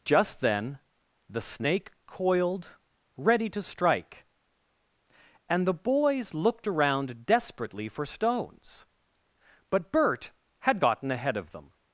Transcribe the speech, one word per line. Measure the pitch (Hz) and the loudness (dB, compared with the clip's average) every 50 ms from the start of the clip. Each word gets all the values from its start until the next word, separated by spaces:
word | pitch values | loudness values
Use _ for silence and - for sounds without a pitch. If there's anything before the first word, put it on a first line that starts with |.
| _ | _
Just | - 143 165 214 - - - | 4 4 4 4 2 -4 -2
then | 131 117 104 104 107 127 143 - _ _ _ _ _ _ _ _ _ - | 0 0 2 0 -2 -6 -8 -12 _ _ _ _ _ _ _ _ _ -8
the | 98 113 | -8 -8
snake | - - - - 113 143 170 185 - - _ _ _ | -6 -6 -8 -4 -2 0 0 -2 -4 -10 _ _ _
coiled | - - - 190 185 185 180 180 175 185 196 175 - - _ _ _ _ _ _ _ _ | -20 -10 -2 0 2 2 2 2 0 -2 -6 -10 -14 -20 _ _ _ _ _ _ _ _
ready | - 135 208 233 226 226 214 | 0 2 2 2 4 0 -4
to | - 208 | -6 -8
strike | 185 - - - 175 175 139 92 80 _ - - _ _ _ _ _ _ _ _ _ _ _ _ _ _ _ _ _ _ _ _ - _ _ _ _ | -10 -10 -6 0 2 2 2 2 -2 _ -20 -20 _ _ _ _ _ _ _ _ _ _ _ _ _ _ _ _ _ _ _ _ -20 _ _ _ _
and | _ 175 180 180 | _ 0 2 2
the | 185 185 | 0 0
boys | 156 _ 233 262 285 294 285 277 262 233 - - | 0 _ 0 2 4 2 2 0 0 -6 -6 -6
looked | 156 170 226 233 - - | 0 0 0 0 0 -6
around | 214 180 156 147 143 139 139 139 131 123 113 117 | -4 2 2 2 2 2 0 -2 -6 -8 -10 2
desperately | - 214 240 - - - - 117 98 - 101 107 | 2 2 2 2 -4 -8 -8 -8 -8 -6 -8 -8
for | 110 - - 147 | -8 -6 -8 -8
stones | 143 - - 214 233 247 240 - 78 - - - - - - - _ _ _ _ _ _ _ _ _ _ _ _ _ _ _ _ _ | -8 -4 -2 0 0 0 -2 -6 -8 -12 -20 -20 -20 -20 -20 -20 _ _ _ _ _ _ _ _ _ _ _ _ _ _ _ _ _
but | - 196 170 _ | -2 -2 -2 _
Bert | - 320 302 208 131 - - - _ _ _ _ _ _ | 2 2 2 2 0 -2 -8 -18 _ _ _ _ _ _
had | - 254 262 185 | 0 0 2 4
gotten | 143 120 110 - - 135 | 4 2 2 2 -2 -4
ahead | 131 117 127 143 113 | -4 -2 -2 -2 -2
of | 104 87 78 | -2 -6 -8
them. | - 85 73 71 _ _ _ _ | -16 -18 -18 -20 _ _ _ _